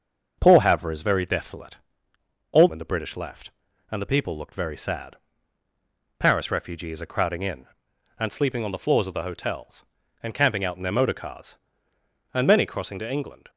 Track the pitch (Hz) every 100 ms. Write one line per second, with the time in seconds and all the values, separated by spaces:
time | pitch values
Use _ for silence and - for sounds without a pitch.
0 | _ _ _ _ 180 175 95 85 82 78
1 | 104 98 90 90 - 76 - - _ _
2 | _ _ _ _ _ 151 175 82 82 87
3 | 76 - 80 - - _ _ _ _ 104
4 | 101 139 117 78 76 - 85 73 - 80
5 | 67 - _ _ _ _ _ _ _ _
6 | _ _ 165 95 - 90 - 85 82 80
7 | 82 - 87 85 98 71 64 _ _ _
8 | _ _ 110 - 139 127 107 95 - 135
9 | 95 85 87 87 120 76 - - _ _
10 | _ _ 117 110 139 101 95 87 92 107
11 | 127 90 76 62 - - _ _ _ _
12 | _ _ _ 131 139 208 98 - 95 95
13 | 110 143 104 64 -